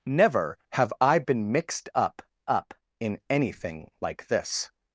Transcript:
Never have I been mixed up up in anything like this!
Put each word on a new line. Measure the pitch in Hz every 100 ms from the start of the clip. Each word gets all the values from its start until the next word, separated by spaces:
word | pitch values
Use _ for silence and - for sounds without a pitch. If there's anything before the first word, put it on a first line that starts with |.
Never | - 143 208 117 78 - _
have | - 120 -
I | 131 165
been | 143 120 104
mixed | 135 - - -
up | - 104 - _ _ -
up | 113 - - _ _
in | 113 101 _
anything | 143 120 - 87 80 - _
like | 87 80 -
this! | 110 - - - _ _